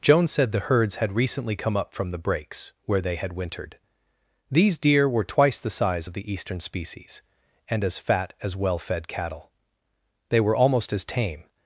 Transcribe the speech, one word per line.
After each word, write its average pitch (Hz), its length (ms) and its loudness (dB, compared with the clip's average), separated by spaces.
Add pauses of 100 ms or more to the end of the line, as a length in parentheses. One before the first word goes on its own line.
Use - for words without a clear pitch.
Jones 160 300 6
said 123 200 2
the 104 100 0
herds 113 340 2
had 101 180 -4
recently 117 420 -2
come 104 220 -2
up - 180 -4
from 92 160 -4
the 90 80 -6
breaks, 85 540 -4 (140)
where 98 160 0
they 87 140 -2
had 87 180 -6
wintered. 85 420 -8 (720)
These 175 280 4
deer 143 320 4
were 117 160 0
twice 143 340 4
the 110 100 -4
size 90 380 0
of 90 80 -6
the 104 180 -8
Eastern 92 300 -4
species, - 600 -6 (460)
and 110 140 0
as 95 140 0
fat 95 460 -2
as 95 120 -4
well 95 220 0
fed 82 300 -6
cattle. 82 440 -8 (760)
They 117 100 4
were 107 160 2
almost 127 380 2
as 98 100 -2
tame 90 440 -4 (180)